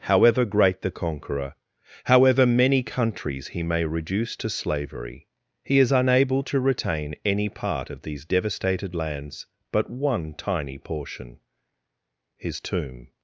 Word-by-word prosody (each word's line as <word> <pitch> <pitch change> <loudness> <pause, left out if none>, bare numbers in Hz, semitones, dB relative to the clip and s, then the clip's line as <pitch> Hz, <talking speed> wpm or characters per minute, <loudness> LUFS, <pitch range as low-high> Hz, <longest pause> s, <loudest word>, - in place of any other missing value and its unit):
However 115 +6 +5
great 95 -3 +3
the 95 - -2
Conqueror, 70 -5 -5 0.5
however 130 0 +7
many 125 +2 +4
countries 110 - -3
he 85 - -5
may 85 0 0
reduce 85 +8 -3
to - - -4
slavery, 65 -5 -5 0.4
he 135 - +2
is 135 -1 +6
unable 130 +1 +4
to 135 0 -1
retain 80 - -1
any 105 0 +1
part - - -4
of - - -11
these 75 -1 -8
devastated 95 0 -1
lands 75 -3 -5 0.3
but - - 0
one 120 - -2
tiny 75 -6 -4
portion 70 -5 -8 1.0
his - - -6
tomb 65 -8 -5
95 Hz, 130 wpm, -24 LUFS, 75-125 Hz, 1.0 s, however